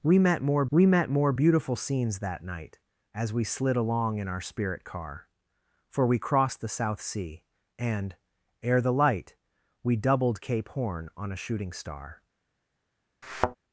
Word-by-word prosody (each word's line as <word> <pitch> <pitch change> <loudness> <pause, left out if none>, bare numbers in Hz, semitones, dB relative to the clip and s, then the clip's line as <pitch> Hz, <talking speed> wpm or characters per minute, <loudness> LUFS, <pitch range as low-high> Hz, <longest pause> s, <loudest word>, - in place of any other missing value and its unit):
We 170 +5 +7
met 180 -3 +5
more 145 +1 +2
we 170 +5 +7
met 180 -5 +5
more 145 0 +3
beautiful 145 -1 +3
scenes 120 -8 -2
that 90 -5 -6
night, 85 -3 -10 0.4
As 110 +1 -3
we 120 +1 0
slid 130 +4 0
along 115 -2 0
in 100 -2 -5
our 90 0 -5
spirit 95 -2 -5
car, 80 -6 -11 0.6
For 135 -2 +2
we 120 0 +3
crossed 135 -1 +1
the 115 - -5
South 110 -2 -3
Sea, 85 -6 -7 0.3
and, 105 -6 -3 0.5
ere 125 +1 +3
the 125 0 +2
light, 135 -7 +2 0.5
We 120 0 +2
doubled 125 -1 +2
Cape 115 -4 -3
Horn 90 - -5
on 100 +2 -7
a - - -7
shooting 105 -1 -5
star. 75 -2 -11
115 Hz, 155 wpm, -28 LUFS, 100-135 Hz, 0.6 s, We